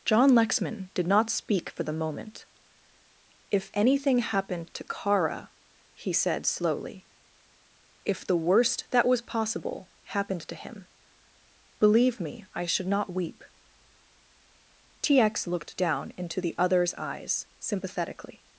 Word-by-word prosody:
John 250 +5 +6
Lexman 225 -4 +2
did 180 -2 -1
not 210 +4 +4
speak 210 -4 -1
for - - -5
the 155 - -4
moment. 160 +7 -6 1.1
"If 195 -1 0
anything 260 +4 +3
happened 195 -7 -2
to - - -7
Kara," 205 0 -1 0.4
he - - -5
said - - +1
slowly, - - -2 1.0
"if 200 - -2
the 180 - +2
worst 185 +9 +3
that 245 -1 +5
was 250 -1 +4
possible 235 - -4
happened 200 -3 -3
to - - -9
him, 200 -6 -13 0.9
believe 230 +3 +5
me 230 -4 -7
I 175 - -3
should 180 +2 0
not 200 -1 0
weep." 180 -2 -5 1.6
T. 285 -3 +5
X. 215 -5 +2
looked 175 -2 -5
down 165 -7 -1
into 180 0 -4
the 175 -2 -3
other's 180 0 +3
eyes - - -3
sympathetically. 190 -4 -5
200 Hz, 130 wpm, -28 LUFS, 180-230 Hz, 1.6 s, John